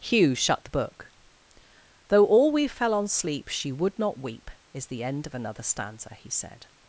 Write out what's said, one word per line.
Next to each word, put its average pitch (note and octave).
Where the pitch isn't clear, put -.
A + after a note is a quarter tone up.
Hugh F3
shut -
the -
book. -
"'Though G3+
all C4+
we D4
fell A#3
on G#3
sleep, D#3+
she -
would E3
not G#3
weep,' B2+
is C3+
the A#2+
end C#3
of D3
another A2+
stanza," G#2+
he -
said. -